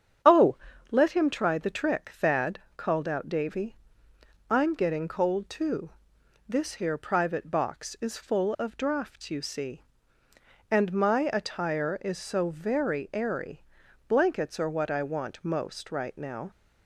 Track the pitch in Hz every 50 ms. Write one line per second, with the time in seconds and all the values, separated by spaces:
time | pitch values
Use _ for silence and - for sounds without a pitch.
0 | _ _ _ _ _ 302 339 339 226 139 - - - - - - - - 226 240
1 | 302 320 - 359 320 285 - - 214 175 160 160 - 202 - - - 311 269 -
2 | _ - - - - 165 143 131 127 151 202 - - _ _ - - - 160 160
3 | 151 165 151 139 - 156 170 156 151 156 - 190 196 226 - - - - - _
4 | - - - _ - - - _ _ _ 220 254 285 330 320 - 190 165 160 156
5 | 160 165 - - 180 180 185 202 202 - - - 320 311 269 - 165 160 - -
6 | _ _ _ _ _ _ _ _ _ - 214 277 311 - - - 196 160 156 147
7 | - - 202 180 175 170 170 160 - 156 170 160 135 92 - _ - - - _
8 | 233 226 - - - - 226 196 185 202 220 - 233 226 - - 262 277 302 294
9 | 254 - - - - - 160 143 143 - - - 139 131 123 - _ _ _ _
10 | _ _ _ _ _ _ _ - _ - - _ _ _ 220 208 208 185 180 196
11 | 196 202 220 254 302 - - 208 - - - - 175 165 156 156 151 151 185 -
12 | - 196 180 - - - - 190 175 170 160 156 170 208 247 294 294 220 151 143
13 | 135 - - 208 233 233 185 135 - - - - - _ - - - - - _
14 | _ _ 220 262 349 370 - - 156 - - - 160 160 156 160 151 151 147 143
15 | 143 139 156 151 131 113 - - - 165 165 151 - - - - - - 160 143
16 | 127 127 - - 147 135 127 113 135 196 _ _ _ _ _ _ _